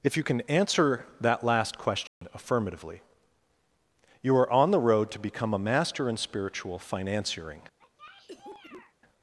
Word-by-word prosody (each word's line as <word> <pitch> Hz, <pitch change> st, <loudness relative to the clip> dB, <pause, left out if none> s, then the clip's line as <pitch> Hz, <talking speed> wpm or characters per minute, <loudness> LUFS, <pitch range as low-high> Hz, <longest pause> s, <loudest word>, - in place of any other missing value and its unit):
If 140 Hz, +2 st, +1 dB
you 160 Hz, -, +1 dB
can 120 Hz, -4 st, -1 dB
answer 150 Hz, -6 st, +2 dB, 0.2 s
that 120 Hz, 0 st, +1 dB
last 115 Hz, -3 st, +1 dB
question -, -, -5 dB
affirmatively, 100 Hz, -9 st, -4 dB, 1.2 s
you 130 Hz, +1 st, +2 dB
are 125 Hz, -, +4 dB
on 135 Hz, +9 st, +5 dB
the 195 Hz, -, +5 dB
road 110 Hz, -3 st, +3 dB
to 105 Hz, -, -10 dB
become 110 Hz, +1 st, -4 dB
a -, -, +1 dB
Master 135 Hz, -, 0 dB
in 115 Hz, -, -2 dB
Spiritual 95 Hz, 0 st, -6 dB
Financiering. 100 Hz, +3 st, -5 dB
115 Hz, 130 wpm, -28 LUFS, 105-135 Hz, 1.2 s, on